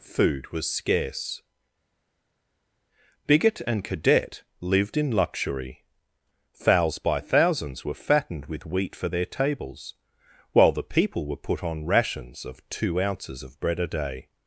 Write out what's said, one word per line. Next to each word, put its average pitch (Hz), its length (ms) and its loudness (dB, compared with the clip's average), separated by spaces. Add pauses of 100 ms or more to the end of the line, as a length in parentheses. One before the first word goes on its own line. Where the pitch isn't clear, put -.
Food 73 500 0
was 82 160 -6
scarce. - 720 -4 (1900)
Bigot - 400 4
and 110 180 -2
Cadet - 580 0 (180)
lived 95 360 2
in 151 140 0
luxury; 69 760 -2 (680)
fowls 87 460 2
by 76 220 0
thousands 135 640 0
were 71 80 -4
fattened 85 540 -2
with 78 180 -8
wheat 92 300 -2
for 90 140 -6
their 90 180 -2
tables, 135 680 -6 (580)
while 92 180 10
the 73 120 -4
people 165 440 0
were 73 100 -4
put - 260 -4
on 80 220 -4
rations 82 600 0
of 65 240 -12
two 90 300 -2
ounces 92 440 -4
of 64 180 -14
bread 85 180 0
a 87 80 -2
day. 69 420 -6 (180)